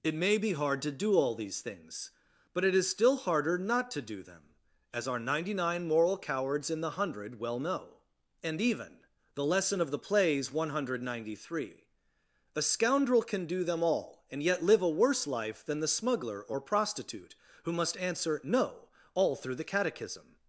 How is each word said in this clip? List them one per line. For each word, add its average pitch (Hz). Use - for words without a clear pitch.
It 156
may 196
be 202
hard 139
to 147
do 190
all 139
these 101
things; 87
but 190
it 185
is 185
still 254
harder 160
not 240
to 147
do 107
them, 82
as 120
our 123
ninety 156
nine 175
moral 170
cowards 139
in 156
the 160
hundred 123
well 120
know. 156
And 160
even 123
The 143
Lesson 185
of 147
the 139
Plays 151
one 156
hundred 131
ninety 113
three 139
a 156
scoundrel 247
can 185
do 180
them 165
all 131
and 139
yet 175
live 190
a 175
worse 202
life 113
than 151
the 156
smuggler 135
or 135
prostitute 139
who 170
must 170
answer 170
No 147
all 175
through 127
the 151
catechism. 160